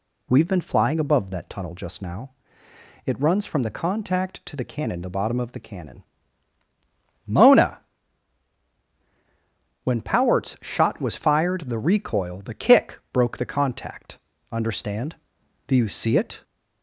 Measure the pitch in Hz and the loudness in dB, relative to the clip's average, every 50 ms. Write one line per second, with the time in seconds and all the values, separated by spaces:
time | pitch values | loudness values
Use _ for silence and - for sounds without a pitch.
0 | _ _ _ _ _ _ 127 135 165 - 190 180 - - - 113 110 123 151 160 | _ _ _ _ _ _ 2 2 4 4 0 -2 -2 0 0 2 2 2 0 -2
1 | 151 139 151 131 98 95 95 87 - _ - 101 90 80 90 - 98 82 - - | 0 2 0 0 0 -2 -8 -8 -8 _ -8 -8 -8 -8 -8 -8 -8 -8 -8 -8
2 | 98 90 87 98 127 135 _ _ _ _ _ _ _ - - - - - - - | -8 -6 -6 -8 -10 -12 _ _ _ _ _ _ _ -20 -20 -20 -20 -20 -20 -8
3 | _ - 123 - 139 156 180 208 - - - 143 120 107 - - - 175 202 220 | _ -4 -2 0 0 2 2 0 -2 -2 -2 -2 -2 -2 -4 -4 -4 -2 -2 -4
4 | 214 - 185 180 190 185 - - _ - - 139 120 - - - 151 117 90 87 | -4 -2 -2 -2 -2 -4 -8 -14 _ -10 -8 -8 -8 -8 -6 -6 -4 -4 -4 -4
5 | 87 92 90 98 101 113 120 123 123 120 - 117 - - 101 90 80 71 - 95 | -6 -4 -2 -2 -2 0 -2 -2 -4 -6 -8 -14 -12 -10 -12 -12 -12 -14 -16 -20
6 | - _ _ _ _ _ _ _ _ _ _ _ _ _ _ _ _ _ _ _ | -20 _ _ _ _ _ _ _ _ _ _ _ _ _ _ _ _ _ _ _
7 | _ _ _ _ _ 104 104 139 214 269 277 175 104 - - - _ _ _ _ | _ _ _ _ _ -2 4 8 8 8 8 8 6 2 -2 -14 _ _ _ _
8 | _ _ _ _ _ _ _ _ _ _ _ _ _ _ _ _ _ _ _ _ | _ _ _ _ _ _ _ _ _ _ _ _ _ _ _ _ _ _ _ _
9 | _ _ _ _ _ _ _ _ _ _ _ _ _ _ _ _ _ 131 123 113 | _ _ _ _ _ _ _ _ _ _ _ _ _ _ _ _ _ -2 -2 -2
10 | - - - 220 269 262 170 117 - - - _ - - - - 160 196 - - | -2 -2 0 2 2 4 2 2 0 -4 -12 _ -14 -10 0 0 0 0 0 -2
11 | 143 117 - - - 156 147 151 165 180 185 180 147 123 120 113 107 156 202 214 | -4 -4 -4 0 0 2 2 2 2 0 -2 -4 -4 -4 -4 -2 2 2 2 2
12 | - - - 101 92 90 90 95 98 - - _ - - 240 - - - - - | 0 0 -2 -2 -2 -2 -8 -10 -10 -12 -10 _ 6 6 6 6 6 -2 -20 -20
13 | _ _ - 127 123 120 - - 117 - - 143 143 135 - - - - - - | _ _ 2 2 2 2 0 -4 -6 -4 0 0 0 0 -2 -6 -10 -12 -12 -14
14 | _ - - _ _ _ _ _ _ _ 113 117 113 113 110 - - 107 101 107 | _ -20 -20 _ _ _ _ _ _ _ -4 -2 -2 -2 -2 -4 -4 -4 -4 -4
15 | 123 156 - _ _ _ _ _ _ _ _ _ _ - 131 127 117 101 - - | -6 -6 -8 _ _ _ _ _ _ _ _ _ _ 0 2 2 2 2 -2 -2
16 | - 117 117 165 - - - - _ _ _ _ _ _ _ _ | 0 2 2 2 0 0 -10 -20 _ _ _ _ _ _ _ _